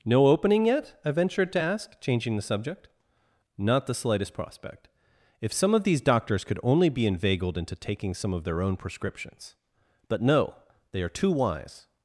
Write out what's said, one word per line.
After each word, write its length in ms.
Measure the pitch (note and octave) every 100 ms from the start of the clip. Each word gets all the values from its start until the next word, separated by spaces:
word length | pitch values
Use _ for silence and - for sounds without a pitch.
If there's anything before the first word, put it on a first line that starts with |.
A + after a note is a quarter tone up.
"No 220 | A2 B2 C#3
opening 380 | D#3+ G3 G#3+
yet?" 340 | A3+ C4 - -
I 60 | D3+
ventured 420 | D3 F#3 - F#3
to 60 | F#3
ask, 440 | D#3+ G#3+ - -
changing 360 | - A#2+ A#2 G#2+
the 60 |
subject. 460 | - G#2 A#2+ F#3 _ _ _ _ _ _ _ -
"Not 300 | G2+ C3 C3
the 80 |
slightest 380 | A#2+ A#2 G#2 G2
prospect. 560 | - D#2+ - - - _ _ _ _ _ _
If 120 | A2
some 220 | - F#3+
of 100 | A3
these 160 | G3+ D3+
doctors 440 | - A#2 - G2
could 160 | - G2+
only 260 | B2 D3+ F3
be 180 | B2+ A2
inveigled 520 | F2+ G2 F#2 F2+ E2+
into 180 | E2+ -
taking 380 | - G2+ G2
some 200 | F2 G#2
of 100 | F2+
their 180 | E2+ E2
own 140 | F#2+ F#2
prescriptions! 800 | F#2+ - F#2+ - - - - _ _ _ _ _ _
But 140 | G#2+
no; 340 | A#2+ D3 G2 - _ _ _
they 100 | F#2+
are 80 | F2
too 220 | - G3
wise." 560 | D#3 A#2+ D2+ - - _ _